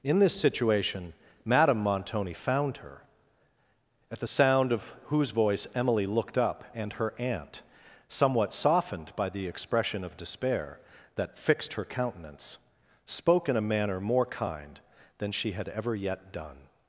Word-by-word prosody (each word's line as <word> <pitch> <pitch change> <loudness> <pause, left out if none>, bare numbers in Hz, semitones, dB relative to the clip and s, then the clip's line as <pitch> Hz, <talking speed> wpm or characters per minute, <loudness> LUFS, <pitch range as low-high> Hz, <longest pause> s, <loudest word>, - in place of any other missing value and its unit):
In 150 +8 +3
this 195 -1 +5
situation 100 - +1 0.3
Madame 130 +2 +6
Montoni 100 -2 -1
found 135 - -1
her, - - -17 1.1
at - - -9
the - - -4
sound 130 -2 +5
of 115 -4 -3
whose 145 -5 +1
voice 105 -2 +2
Emily 120 -5 +2
looked 105 +1 -2
up, - - +1
and 110 -2 -6
her 110 -2 -2
aunt, 120 - -5 0.5
somewhat 120 -7 +2
softened 155 - +1
by 95 - -1
the 95 0 -6
expression 105 +2 -2
of 90 +1 -11
despair, 90 - -3 0.4
that - - -5
fixed - - +1
her - - -5
countenance, 85 - -6 0.5
spoke 170 -1 +2
in 135 - +2
a 110 - +2
manner 105 -3 0
more 120 +5 +2
kind 75 -2 -7 0.4
than 105 0 -3
she 110 +1 -1
had 90 - -6
ever 115 +2 -3
yet 95 -2 -5
done. 70 -4 -12
110 Hz, 150 wpm, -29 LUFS, 95-125 Hz, 1.1 s, Madame